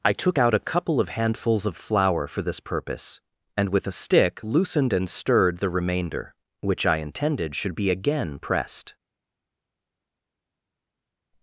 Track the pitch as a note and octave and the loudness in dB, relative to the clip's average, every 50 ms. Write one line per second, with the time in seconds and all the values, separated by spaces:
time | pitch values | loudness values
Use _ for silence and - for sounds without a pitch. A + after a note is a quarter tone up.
0 | - G#2 G2+ - - F3+ F3 C#3+ B2 A#2+ A2+ G2+ _ - - F3 - - D#3 B2+ | 2 0 0 2 0 0 2 4 4 4 4 2 _ -2 -4 -2 -2 0 0 0
1 | G#2 - - A#2+ A2+ A2+ A2 - - A#2 A2+ G#2 F#2+ G#2+ F2 - - - A2 G2+ | 0 0 -2 -2 0 0 -2 0 0 0 0 2 0 -4 -4 -6 -4 0 2 4
2 | F#2+ F#2+ F2+ D#2+ C#2+ D2 - G#2 E2 F2 E2 - _ - F2 D#2 - - B1+ - | 4 4 2 0 -2 -4 -6 -4 -4 -4 -4 -6 _ -4 -4 -4 -4 -4 -6 -4
3 | - - - - _ _ _ _ _ _ _ - G2+ F#2+ F2+ G2 - G2 - - | -4 -6 -6 -8 _ _ _ _ _ _ _ -2 -2 2 2 0 0 0 -2 -2
4 | - - F#3+ D#3+ G#2 - - - - G#2+ A#2 D#3+ G3 - - D3+ C3+ B2 G#2+ F#2 | 0 4 6 6 6 4 0 -4 -6 0 2 2 2 2 0 0 2 2 2 0
5 | F#2 F2+ - - - - B2 A2 F#2+ F2+ F2 E2+ G2+ F#2 E2+ F2+ F2 F2+ F2+ F2+ | 0 -2 -4 -4 0 2 4 4 4 4 2 0 -2 -2 0 0 0 0 0 -2
6 | F2+ E2 D2+ C2+ A1 - _ _ _ _ _ _ - G2 F#2 - - F#2+ E2 D#2+ | -2 -4 -4 -6 -8 -8 _ _ _ _ _ _ -2 -2 0 2 2 0 0 0
7 | D#2 D2+ - - C#3+ D#3 D#3 G#2 E2+ D2+ D2 - - G2 E2 - G2 F#2+ F2+ F#2+ | -2 -8 -6 -2 -2 -2 0 -2 -4 -4 -4 -4 -4 -4 -4 0 0 0 0 0
8 | F#2+ C#3+ D3+ D3 A2 D#2 C#2+ C#2+ - - F#2+ E2 C2 - - - - - - _ | 0 -2 0 0 -2 -4 -6 -8 -4 -2 -2 -2 0 -2 -4 -4 -6 -8 -12 _
9 | _ _ _ _ _ _ _ _ _ _ _ _ _ _ _ _ _ _ _ _ | _ _ _ _ _ _ _ _ _ _ _ _ _ _ _ _ _ _ _ _
10 | _ _ _ _ _ _ _ _ _ _ _ _ _ _ _ _ _ _ _ _ | _ _ _ _ _ _ _ _ _ _ _ _ _ _ _ _ _ _ _ _
11 | _ _ _ _ _ _ _ _ | _ _ _ _ _ _ _ _